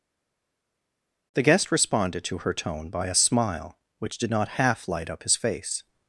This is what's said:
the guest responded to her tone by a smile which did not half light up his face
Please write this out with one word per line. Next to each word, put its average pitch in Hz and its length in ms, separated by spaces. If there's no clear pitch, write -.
the 143 80
guest 151 280
responded 95 560
to 92 140
her 87 140
tone 82 360
by 90 160
a 92 80
smile 90 640
which - 180
did 110 140
not 107 200
half - 380
light 82 220
up 80 140
his - 120
face - 480